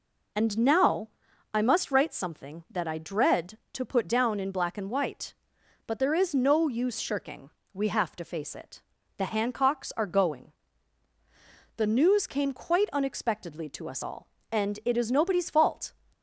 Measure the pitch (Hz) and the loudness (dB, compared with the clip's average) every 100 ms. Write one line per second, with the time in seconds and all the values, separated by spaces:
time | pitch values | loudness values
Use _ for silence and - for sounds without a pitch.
0 | _ _ _ - 220 202 247 330 330 160 | _ _ _ -2 0 2 4 6 4 2
1 | 220 _ _ _ _ 214 220 330 - 269 | -6 _ _ _ _ 0 4 2 4 2
2 | 320 - 175 160 139 160 - 180 165 160 | 2 -2 -6 -6 -12 -12 -8 -4 -4 -6
3 | 160 196 285 208 175 - _ - 254 247 | -4 0 2 2 -2 -18 _ -10 0 0
4 | 170 240 247 208 196 185 175 208 196 247 | 0 0 0 0 -4 -2 -2 -4 -6 -4
5 | 226 - - _ _ _ _ _ - 220 | -4 -6 -16 _ _ _ _ _ -8 -2
6 | 269 320 381 277 254 311 320 233 254 - | 0 2 2 2 4 4 2 0 -4 -4
7 | - 208 - 123 135 _ _ 190 208 208 | -4 -6 -6 -14 -16 _ _ -4 0 0
8 | 170 - 165 165 147 113 - - _ _ | -2 -6 -8 -6 -8 -12 -14 -20 _ _
9 | _ - 190 214 233 - 262 302 - - | _ -6 -2 0 -2 2 0 0 -8 -6
10 | 202 180 180 127 - _ _ _ _ _ | 0 2 2 -2 -14 _ _ _ _ _
11 | _ _ _ _ - - _ - 214 226 | _ _ _ _ -20 -20 _ -2 0 4
12 | 339 415 - 277 277 262 - 349 415 285 | 6 4 2 -2 -2 -4 -2 0 2 0
13 | 269 - - 202 170 151 156 - 160 131 | -2 -2 -4 -4 -6 -8 -10 -8 -10 -6
14 | 123 - - _ _ 220 202 208 240 233 | -8 -10 -16 _ _ -2 -2 -2 0 0
15 | 226 262 339 359 - 302 247 - - _ | 2 2 2 0 2 2 2 0 -16 _
16 | _ _ | _ _